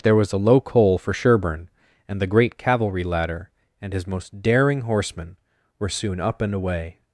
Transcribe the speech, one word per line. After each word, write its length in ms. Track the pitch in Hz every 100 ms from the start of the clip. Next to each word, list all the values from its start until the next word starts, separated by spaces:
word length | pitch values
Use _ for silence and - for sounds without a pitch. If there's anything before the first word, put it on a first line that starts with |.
There 120 | 110
was 180 | 107 101
a 40 | 98
low 220 | 104 135
coal 360 | - 123 101 92
for 160 | -
Sherburne, 580 | 95 127 117 92 80 85 _ _ _ -
and 140 | 101
the 60 | 95
great 300 | 107 120 -
cavalry 460 | - 127 107 92
ladder 460 | 87 85 85 82 92 _ _ _
and 120 | 98
his 140 | 95 90
most 340 | 95 - 101
daring 400 | 113 120 139 139
horsemen 560 | 117 107 95 - 82 - _ _ _ _
were 120 | 98
soon 300 | - 107 90
up 220 | 95 -
and 120 | 104
away. 460 | 101 92 87 82 _ _